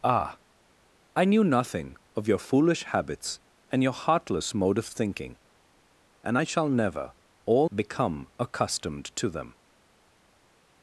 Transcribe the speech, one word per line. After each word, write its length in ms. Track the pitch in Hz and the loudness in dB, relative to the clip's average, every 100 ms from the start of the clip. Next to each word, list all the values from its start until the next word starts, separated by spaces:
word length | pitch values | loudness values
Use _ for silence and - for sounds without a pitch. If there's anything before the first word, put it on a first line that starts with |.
Ah! 360 | 123 120 - - _ _ _ _ _ _ _ | 2 0 -2 -10 _ _ _ _ _ _ _
I 100 | - | 2
knew 180 | 185 214 | 4 6
nothing 540 | 196 123 123 90 69 - _ | 6 4 2 -6 -8 -14 _
of 120 | - 104 | -4 2
your 120 | 95 | 0
foolish 440 | - 131 165 165 | 4 4 4 2
habits 560 | - 98 76 71 - - _ _ _ | 0 -2 -2 -8 -10 -12 _ _ _
and 120 | 131 | 0
your 80 | 131 | 0
heartless 640 | 123 - 165 - 87 - | 0 0 0 0 -4 -2
mode 240 | 107 95 101 | 0 2 0
of 60 | |
thinking, 520 | - - 107 - 64 62 _ _ _ _ _ _ _ _ | -4 -4 -4 -4 -12 -14 _ _ _ _ _ _ _ _
and 160 | - 123 | -4 -2
I 80 | |
shall 240 | 160 - 151 | 0 -2 0
never 420 | 127 104 76 64 - _ _ | 2 0 -2 -10 -14 _ _
all 220 | - 120 156 | 2 2 2
become 540 | 101 - - 113 73 65 - | 0 -4 -2 -2 -2 -10 -8
accustomed 760 | 120 - 107 - 87 71 - | -8 -2 -2 -2 -6 -8 -10
to 140 | - 110 | -6 -6
them. 260 | 80 60 _ _ _ _ _ _ _ _ _ _ _ _ _ | -6 -12 _ _ _ _ _ _ _ _ _ _ _ _ _